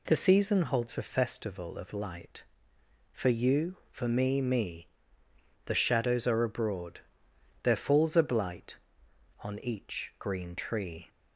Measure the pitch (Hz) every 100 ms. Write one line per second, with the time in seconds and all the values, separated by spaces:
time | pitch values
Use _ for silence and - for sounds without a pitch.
0 | - 156 - 196 196 196 139 131 117 -
1 | - - 123 - 107 92 85 87 92 101
2 | 101 87 - - - _ _ _ _ _
3 | _ - 131 117 123 143 170 185 _ -
4 | 120 120 131 135 127 127 95 82 - _
5 | _ - _ - _ _ - 107 - 117
6 | 120 123 123 113 117 110 110 95 85 -
7 | _ _ _ _ _ _ 123 110 - 147
8 | 160 170 147 117 92 90 - - _ _
9 | - _ _ _ 107 101 - 107 - -
10 | - _ 107 95 87 87 - 110 92 80
11 | - _ _